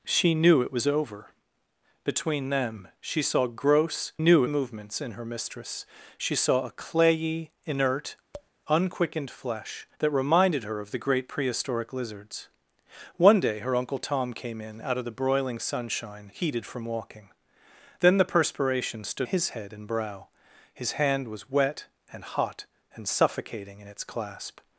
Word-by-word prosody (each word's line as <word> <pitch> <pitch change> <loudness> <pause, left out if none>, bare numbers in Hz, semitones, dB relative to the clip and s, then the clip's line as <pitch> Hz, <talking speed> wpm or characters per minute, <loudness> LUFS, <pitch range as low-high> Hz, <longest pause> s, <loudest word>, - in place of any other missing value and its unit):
She 170 -2 +4
knew 160 -3 +7
it 125 - -4
was 125 +3 0
over 145 -8 -1 0.8
between 145 -4 -1
them. 115 -8 -2
She 155 - -2
saw 130 - +3
gross, 145 +7 +2
knew 160 -3 +7
movements 120 -5 -3
in 125 -5 -6
her 115 +3 -9
mistress, 115 -1 -6 0.3
she - - -1
saw 130 +1 +3
a - - -8
clayey, 160 -1 +1
inert, 135 -2 -1 0.5
unquickened 165 -3 +1
flesh, 115 -4 -7
that 150 - +2
reminded 150 +1 +4
her 105 0 -5
of 105 0 -11
the 125 - -2
great 130 +1 0
prehistoric 125 -3 -2
lizards. 110 -5 -7 0.7
One 195 +2 +9
day 105 - 0
her 125 +4 -1
Uncle 125 +2 -1
Tom 130 -2 -2
came 115 -2 -8
in 110 0 -11
out 125 +1 -2
of 125 - -3
the 120 - -6
broiling 130 0 0
sunshine 105 -4 -4
heated 145 -9 -3
from 120 -2 -9
walking. 110 -3 -7 0.7
Then 180 +2 +8
the 190 - +6
perspiration 135 - 0
stood 125 +5 -3
his 170 +7 +1
head 105 -3 -9
and 105 0 -13
brow, 110 -4 -4 0.5
his - - -3
hand 135 -4 +1
was 105 -2 -11
wet 140 +1 +1 0.3
and - - -12
hot - - -3 0.3
and - - -11
suffocating 100 -2 0
in 100 - -16
its 100 - -8
clasp. - - -8
130 Hz, 155 wpm, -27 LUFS, 110-150 Hz, 0.8 s, One